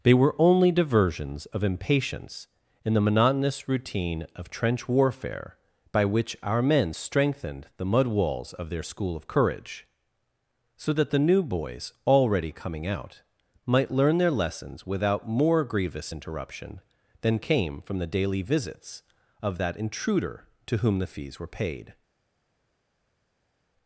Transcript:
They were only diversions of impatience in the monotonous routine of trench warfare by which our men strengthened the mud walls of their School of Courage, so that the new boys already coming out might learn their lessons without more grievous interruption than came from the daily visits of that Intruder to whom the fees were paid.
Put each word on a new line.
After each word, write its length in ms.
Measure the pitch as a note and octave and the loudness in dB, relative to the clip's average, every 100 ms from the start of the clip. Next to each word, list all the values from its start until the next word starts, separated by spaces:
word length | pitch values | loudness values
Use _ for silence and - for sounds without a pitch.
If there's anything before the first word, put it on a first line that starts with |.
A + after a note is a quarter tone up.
They 100 | A#2+ | 6
were 220 | B2+ C#3 - | 6 6 6
only 320 | E3+ F#3 F3+ | 6 6 6
diversions 720 | E3+ D#3 A2+ F2+ D#2 C#2+ C#2+ - | 4 4 4 4 0 -8 -8 -8
of 160 | G2 | -2
impatience 840 | G2+ F2+ - C#3+ - - - - - _ _ _ | -2 -2 0 0 0 -8 -12 -16 -20 _ _ _
in 100 | A2 | 0
the 80 | A2 | 2
monotonous 680 | G#2 G#2+ A#2+ C#3 C#3 C3 - | 4 4 4 4 -2 -4 -4
routine 580 | C3 C3 G#2 F2 D#2+ E2+ | -4 -2 -4 -2 -4 -8
of 140 | - - | -12 -14
trench 400 | - A#2 B2 - | -2 -2 -2 0
warfare 680 | B2+ C3 - B1 G1+ G1+ _ _ _ _ | 2 2 0 -8 -8 -14 _ _ _ _
by 140 | G#2+ | 0
which 320 | G2+ A2 A2+ - | 2 2 -2 -6
our 200 | G2+ A2+ | -2 0
men 320 | C3 D3+ F2 | 4 2 2
strengthened 760 | D#2 - C#3 C#3+ C#3 D#2 C#2 C#2 _ | -4 -2 0 0 -2 -8 -10 -14 _
the 80 | |
mud 220 | F#2 A#2 B2+ | 0 2 2
walls 460 | G#2 E2+ B1+ B1 | 0 0 -2 -8
of 160 | - E2 | -10 -6
their 140 | E2 | -6
School 340 | - - F#2+ D#2+ | -8 -6 -4 -4
of 100 | - | -2
Courage, 600 | D3 A2 B1+ - - _ _ _ _ _ _ _ _ _ _ | 2 2 0 -12 -18 _ _ _ _ _ _ _ _ _ _
so 160 | - | -2
that 180 | D3+ C#3+ | 0 2
the 80 | C#3 | 2
new 240 | D3+ F#3+ | 4 2
boys 500 | D#3+ F2+ C#2 B1 - _ - | 2 -4 -4 -10 -14 _ 4
already 440 | C#3 B2 G2 D#2+ | 4 6 2 0
coming 360 | - F#2+ D#2 F2 | -6 -8 -4 -4
out 360 | F2+ - - _ _ _ _ | -6 -8 -18 _ _ _ _
might 260 | - B2+ C3+ | 0 2 2
learn 280 | C3 C#3+ E3+ | 2 4 4
their 120 | F3 | 2
lessons 560 | B2+ E2 - D2+ C2+ - | 2 -2 -4 -14 -12 -6
without 400 | G2 G2+ G2+ A2+ | 0 0 0 -2
more 380 | A#2 D#3 E3 | 2 4 2
grievous 480 | B2+ G#2+ F2+ D#2 - | 0 -2 -2 -4 -10
interruption 680 | D#2 E2 D#2 C2+ - C#2+ F#2 _ _ _ _ | -10 -8 -8 -8 -12 -14 -14 _ _ _ _
than 160 | A#2 A2 | -2 -2
came 420 | - D3+ E2 C#2+ | 0 0 0 -6
from 180 | - F#2+ | -8 -6
the 80 | E2+ | -2
daily 360 | F#2+ G2 F#2+ | -2 0 -2
visits 600 | F#2 D3+ G2 - - - _ _ _ _ | -2 -2 -2 -12 -18 -20 _ _ _ _
of 140 | G#2 F2+ | -6 -2
that 200 | F2 - | -4 -4
Intruder 680 | A2 - - G3 E2 A1+ _ _ - | -8 -4 -2 0 -2 -8 _ _ -6
to 120 | A2+ | 0
whom 200 | A#2+ F#2+ | 2 2
the 80 | F2+ | -2
fees 320 | - C#2 - | -8 -12 -12
were 120 | E2+ | -14
paid. 460 | - G2 C2+ A1 - _ _ _ _ _ _ _ _ _ _ _ _ _ _ _ _ _ _ | -6 -6 -6 -14 -20 _ _ _ _ _ _ _ _ _ _ _ _ _ _ _ _ _ _